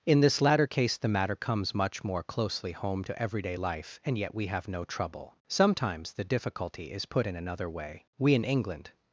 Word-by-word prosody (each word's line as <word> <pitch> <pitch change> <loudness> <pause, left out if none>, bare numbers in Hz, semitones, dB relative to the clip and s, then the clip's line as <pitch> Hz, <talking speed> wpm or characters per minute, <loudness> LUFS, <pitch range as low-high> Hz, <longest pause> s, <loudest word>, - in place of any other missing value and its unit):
In 150 -3 +7
this 145 -1 +6
latter 150 +1 +7
case 125 -4 +1
the - - -1
matter 100 -1 +1
comes 105 -4 -1
much 95 -1 -1
more 90 -3 -3
closely - - -3
home 95 -1 -4
to 105 - -6
everyday 100 -5 -3
life 85 -4 -5
and 135 -5 0
yet 100 -1 -3
we 105 -1 -3
have 95 +2 -4
no 90 -2 -5
trouble. - - -6
Sometimes 125 - +3
the - - -5
difficulty - - -4
is 100 - -4
put 125 -4 0
in 95 - -4
another 90 +1 -6
way. 80 -2 -10
We 140 +1 +6
in 115 -4 +3
England 110 - -2
100 Hz, 205 wpm, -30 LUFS, 90-125 Hz, -, In